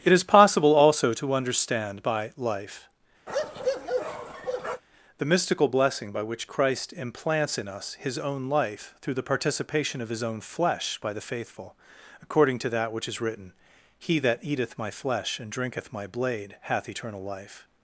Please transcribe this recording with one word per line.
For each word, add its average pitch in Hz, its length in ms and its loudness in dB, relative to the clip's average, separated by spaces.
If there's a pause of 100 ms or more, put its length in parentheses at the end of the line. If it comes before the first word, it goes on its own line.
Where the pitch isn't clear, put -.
It 180 100 8
is 180 100 8
possible 196 500 8
also 147 400 8
to 135 200 -2
understand 120 680 -2
by 110 340 -2
"life" 107 540 -6 (2250)
the 147 60 -4
mystical 170 420 2
blessing 127 460 0
by 104 100 -4
which 113 240 -6
Christ - 460 -2
implants 151 640 -4
in 104 80 -6
us 98 300 -12
His 127 200 -6
own 139 320 -6
life 127 540 -2
through 139 120 -4
the 123 120 -4
participation 139 760 -2
of 110 80 -6
His 113 140 -4
own 113 180 -4
Flesh - 600 -2
by 107 120 -4
the 104 140 -8
faithful, 107 480 -10 (480)
according 135 360 4
to 127 100 -4
that 113 240 0
which 113 160 -6
is 110 120 -8
written: 107 340 -6 (440)
He 160 220 2
that 123 240 2
eateth 131 340 -2
My 107 140 -6
Flesh 123 480 -4
and 110 100 -10
drinketh 120 420 -6
My 101 140 -6
Blade 110 540 -4
hath 117 280 -2
eternal 101 360 -10
life. 98 420 -12 (160)